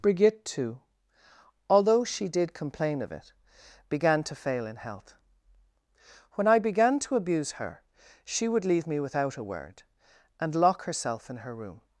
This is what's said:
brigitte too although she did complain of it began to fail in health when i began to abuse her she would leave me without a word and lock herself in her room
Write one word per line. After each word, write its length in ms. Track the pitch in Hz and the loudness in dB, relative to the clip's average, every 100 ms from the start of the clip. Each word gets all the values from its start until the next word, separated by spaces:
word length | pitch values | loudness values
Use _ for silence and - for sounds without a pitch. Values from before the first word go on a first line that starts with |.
brigitte 420 | 208 185 208 214 | 2 4 4 4
too 360 | - - 120 127 _ _ _ _ _ - _ _ - | -10 -6 -6 -8 _ _ _ _ _ -20 _ _ 4
although 340 | 196 202 226 | 4 6 2
she 240 | 240 - 190 | 2 -6 -4
did 260 | 175 170 | -2 -2
complain 480 | - 151 - 156 143 | -4 -10 -4 -4 -2
of 100 | 107 | -6
it 220 | 73 - _ _ _ - - _ | -10 -16 _ _ _ -20 -20 _
began 340 | 147 160 156 | 0 2 2
to 120 | 151 | -2
fail 300 | 143 143 127 | -8 -6 -4
in 120 | 110 110 | -6 -10
health 380 | 120 98 - _ _ _ _ _ _ _ _ _ - - _ | -12 -12 -16 _ _ _ _ _ _ _ _ _ -20 -20 _
when 140 | - 208 | 0 4
i 120 | 226 | 4
began 400 | 220 196 233 277 | 4 4 4 2
to 160 | - | 0
abuse 380 | 254 180 160 143 | -2 0 -2 -2
her 300 | - 101 - _ _ - _ | -6 -8 -8 _ _ -20 _
she 220 | - - 226 | -8 -4 0
would 180 | 226 | 0
leave 220 | 185 175 160 | 2 0 0
me 120 | 147 | -4
without 380 | 139 147 139 - | -2 -2 -4 -4
a 60 | |
word 400 | 104 87 71 - _ _ _ _ _ _ | -8 -8 -10 -18 _ _ _ _ _ _
and 160 | 160 | -4
lock 280 | 160 175 185 | 4 4 4
herself 460 | - 156 123 113 - | -6 -6 -4 -6 -8
in 80 | 123 | -12
her 180 | 120 | -10
room 260 | 113 104 87 _ _ | -10 -12 -14 _ _